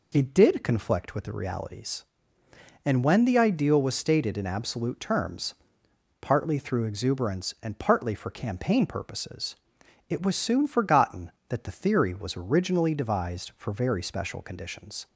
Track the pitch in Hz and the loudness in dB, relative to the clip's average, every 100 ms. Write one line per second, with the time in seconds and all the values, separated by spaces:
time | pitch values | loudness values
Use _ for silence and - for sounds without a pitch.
0 | _ 147 131 - 247 381 - 113 - 92 | _ 0 2 6 6 6 -2 -2 0 -2
1 | - 104 - 104 95 87 92 - 110 - | -2 -10 -8 -8 -6 -6 -10 -12 -10 -10
2 | _ _ _ _ _ - - _ 143 127 | _ _ _ _ _ -20 -20 _ 0 2
3 | 135 202 240 247 226 165 147 147 135 - | 4 4 6 4 4 2 4 4 2 -2
4 | - 160 117 98 95 98 120 120 120 - | 2 2 2 -2 -4 -4 -4 -4 -4 -4
5 | - 214 87 90 - - _ _ _ _ | -2 -2 -2 -6 -10 -10 _ _ _ _
6 | _ _ - 139 147 147 - 123 110 101 | _ _ 2 2 2 -4 0 -2 -2 -2
7 | 127 135 117 92 - - 110 98 - 220 | -2 0 -2 -2 -8 -8 -8 -4 2 2
8 | 120 104 - - 117 92 - 247 196 - | 2 -4 -8 -6 -6 -4 0 2 2 -2
9 | - - - - - - _ _ _ _ | -8 -10 -10 -10 -12 -12 _ _ _ _
10 | _ 165 190 185 - 247 294 247 196 147 | _ -2 0 0 2 2 2 0 4 4
11 | - 92 87 _ _ 120 - - 190 214 | 4 -2 -12 _ _ -6 -6 -4 0 2
12 | 101 95 92 90 90 156 185 180 165 151 | 2 -2 -8 -8 0 0 2 2 2 0
13 | 113 101 87 87 - _ - 101 127 98 | 0 0 -2 -6 -10 _ -8 -2 -2 -2
14 | - 95 92 92 - 90 87 - 98 - | -4 -6 -6 -8 -12 -12 -10 -12 -12 -12
15 | - | -12